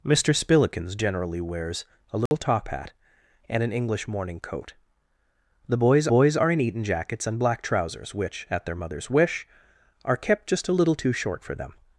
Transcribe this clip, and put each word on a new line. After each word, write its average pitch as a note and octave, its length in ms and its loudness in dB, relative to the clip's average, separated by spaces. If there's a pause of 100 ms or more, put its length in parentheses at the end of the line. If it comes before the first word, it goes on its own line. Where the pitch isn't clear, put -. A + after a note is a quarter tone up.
Mister D3 300 2
Spillikins G#2 640 2
generally F2+ 440 -2
wears E2+ 440 -6 (260)
a G#2 60 -4
little A#2+ 200 0
top A#2 320 -2
hat C#2 220 -8 (560)
and A2+ 140 -2
an A#2 100 -2
English A2+ 360 -2
morning F#2 320 -6
coat. - 340 -10 (920)
The A#2+ 100 2
boys C3 300 6
boys C3+ 300 6
are E3 160 2
in D#3+ 100 2
Eton A2+ 220 -2
jackets F#2+ 420 -4
and A2+ 140 -2
black A#2+ 240 0
trousers, - 500 -2
which, G2 360 -6
at F2+ 160 -4
their E2+ 100 -4
mother's E2 340 -8
wish, D#3 380 2 (580)
are B2+ 120 2
kept - 300 0
just - 200 -2
a F#3 60 0
little E3 220 4
too B2+ 180 0
short - 300 -4
for C#2 120 -6
them. C2 180 -10 (240)